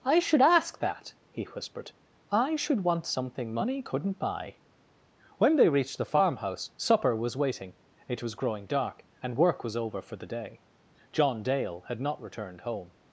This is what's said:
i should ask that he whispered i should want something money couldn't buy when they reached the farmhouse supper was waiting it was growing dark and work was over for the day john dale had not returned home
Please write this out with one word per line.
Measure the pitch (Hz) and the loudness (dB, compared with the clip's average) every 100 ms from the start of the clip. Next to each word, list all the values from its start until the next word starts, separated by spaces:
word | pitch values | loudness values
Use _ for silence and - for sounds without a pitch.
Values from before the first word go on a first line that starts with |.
i | 254 339 | 4 2
should | 330 262 | 6 6
ask | 285 349 - - | 8 6 2 -4
that | 104 85 - _ _ | -4 -4 -12 _ _
he | - | -8
whispered | 98 - - - - _ _ _ _ | -6 -8 -10 -12 -14 _ _ _ _
i | 208 269 | 0 2
should | 311 - 240 | -2 0 2
want | 175 170 | 2 0
something | - - 127 - 113 | -2 -4 -4 -4 -4
money | 113 214 269 | 0 0 -2
couldn't | 262 135 185 190 | -4 -2 -2 -2
buy | 117 87 87 - _ _ _ _ _ _ _ _ | -4 -4 -8 -14 _ _ _ _ _ _ _ _
when | 269 311 | 4 6
they | 196 | 6
reached | 139 127 - | 4 0 -4
the | |
farmhouse | 113 151 190 123 101 90 - - | 0 2 2 0 -6 -6 -10 -10
supper | - 233 131 | 2 4 4
was | 110 117 | 0 -2
waiting | 123 139 - 92 - _ _ - | 0 -2 -2 -12 -16 _ _ -8
it | 123 | -6
was | 120 | -6
growing | 104 127 107 | -2 -2 -2
dark | 101 143 110 - _ _ | -2 -2 -2 -8 _ _
and | 127 | -6
work | 120 175 - | 2 2 2
was | 117 | -4
over | 113 113 98 | -4 -4 -6
for | - | -8
the | 104 | -12
day | 92 117 104 - _ _ _ _ _ | -8 -8 -8 -14 _ _ _ _ _
john | - 143 113 | 0 0 0
dale | 107 139 104 87 - | -2 -2 -2 -6 -8
had | 117 | -4
not | 143 143 | -4 -6
returned | 113 - 98 90 | -10 -10 -10 -8
home | 120 107 87 _ _ | -8 -8 -8 _ _